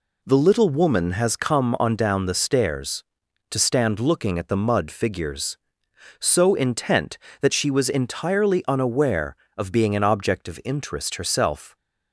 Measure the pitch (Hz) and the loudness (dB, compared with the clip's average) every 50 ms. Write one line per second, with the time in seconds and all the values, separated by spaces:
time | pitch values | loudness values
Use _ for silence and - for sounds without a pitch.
0 | _ _ _ _ _ - 135 139 147 185 208 233 226 175 131 143 180 165 117 90 | _ _ _ _ _ 2 2 4 6 4 4 4 4 2 4 2 2 2 4 2
1 | 85 87 90 107 120 113 - - - - 160 139 127 120 120 - - 113 113 101 | 2 0 0 0 -2 -2 -2 -2 -2 0 0 2 2 0 0 0 0 0 2 0
2 | 113 104 98 98 95 90 90 - - - 135 127 110 85 73 67 69 - - - | 0 0 2 0 0 -2 -2 -2 0 0 2 2 2 0 -2 -6 -8 -8 -10 -10
3 | _ _ _ _ _ _ _ _ _ _ - 117 - - - 131 117 110 107 98 | _ _ _ _ _ _ _ _ _ _ -4 -2 -2 0 2 2 2 2 0 0
4 | 113 147 170 - - 104 87 85 82 _ 101 98 104 120 120 104 80 76 - - | 0 -2 0 0 -2 -2 -2 -2 -2 _ -2 -2 0 0 0 0 -2 -4 -6 -4
5 | - 113 92 87 82 73 69 71 - - - _ _ _ _ _ _ _ _ _ | -4 -4 -2 -4 -6 -6 -6 -6 -8 -8 -10 _ _ _ _ _ _ _ _ _
6 | - - - _ - - - 180 175 190 202 - 131 127 117 - - - 175 101 | -20 -20 -16 _ 0 2 4 4 4 4 4 2 0 -2 -2 -4 -2 0 0 0
7 | 73 - - - - - - _ - 135 - - - 147 135 139 131 123 - 139 | 0 -4 -12 -18 -18 -20 -8 _ 0 0 0 0 -2 0 0 0 0 0 -2 -2
8 | 127 - - - - 170 196 202 214 208 190 185 - - 139 135 131 123 113 139 | -2 -4 -6 -6 -4 -2 0 2 2 2 0 0 0 -2 0 0 0 0 0 0
9 | 151 131 98 82 73 71 - _ _ _ _ - 104 95 92 117 113 104 104 101 | 2 2 2 0 -2 -4 -8 _ _ _ _ -8 -8 -2 0 2 2 2 2 2
10 | 101 101 110 101 - - 92 - _ - 82 - _ 123 135 147 - - - 73 | 2 2 2 2 0 -2 -2 -2 _ -14 -14 -10 _ -6 -6 -6 -6 -6 -8 -6
11 | - - - - 87 - - 131 117 82 73 - - - _ _ _ _ _ _ | -6 -6 -8 -6 -4 -4 0 0 0 0 -2 -6 -12 -20 _ _ _ _ _ _
12 | _ _ | _ _